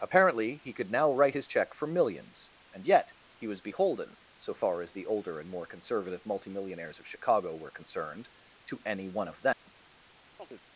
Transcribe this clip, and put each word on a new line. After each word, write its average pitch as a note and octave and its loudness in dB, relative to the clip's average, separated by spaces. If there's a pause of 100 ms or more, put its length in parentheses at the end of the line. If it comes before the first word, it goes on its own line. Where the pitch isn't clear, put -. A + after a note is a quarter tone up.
Apparently C3+ 4
he C3 -12
could G2 -4
now C#3 4
write C3+ 6
his C#3 -4
check - 0
for - -4
millions, C3 -2 (200)
and F#2+ -14
yet E3+ 6 (220)
he A#2 -10
was G2+ -6
beholden, G#2+ 0 (200)
so - -8
far F2+ 0
as E2+ -10
the G2 -8
older F#2+ -2
and D#2+ -12
more F2 -6
conservative F#2 -4
multimillionaires F#2+ -6
of - -18
Chicago F#2+ 0
were D#2 -12
concerned, E2 -8 (380)
to - -8
any F#2+ -2
one F#2+ -2
of - -12
them. - 0 (1000)